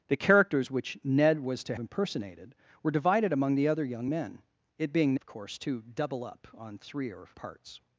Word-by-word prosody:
The 140 - +1
characters 185 -8 +5
which 125 -2 -4
Ned 150 +3 +4
was 130 -2 -5
to 125 - -5
impersonated 115 - -6 0.3
were 155 - +1
divided 185 +7 +3
among 140 0 +2
the 140 +2 +3
other 155 0 +1
young 125 +1 -5
men, 155 +1 -4 0.4
it 155 -2 -3
being 150 -5 +3
of 135 - -3
course, 100 - -12
to 130 -7 -5
"double 125 +2 -5
up" 120 - -14
on 110 -2 -14
three 135 +2 -8
or - - -17
parts. - - -15
140 Hz, 190 wpm, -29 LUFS, 120-155 Hz, 0.4 s, characters